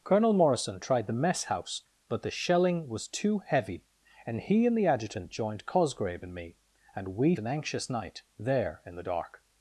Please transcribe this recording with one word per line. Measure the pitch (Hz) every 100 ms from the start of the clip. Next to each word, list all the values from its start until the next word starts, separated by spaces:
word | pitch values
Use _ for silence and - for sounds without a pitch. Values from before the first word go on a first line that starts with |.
Colonel | - 196 226
Morrison | 202 160 117 - 95
tried | - 127 104
the | 117
mess | 165 -
house, | - 92 - - _ _ _
but | 113
the | -
shelling | - - 175 180 170 147
was | 110 -
too | - 208 214
heavy, | - 143 101 87 _ _ _ -
and | - 113
he | - 214
and | 240 226
the | 185
adjutant | 127 110 104 90
joined | - 110 107
Cosgrave | - 185 160 - 101 87
and | 90
me, | 90 85 - _ _ _
and | - 95
we | 95 147 180
an | 110
anxious | 151 143 123 -
night | 123 90 - _ -
there | 107 135 95 82 -
in |
the | 87
dark. | 87 85 - - _ _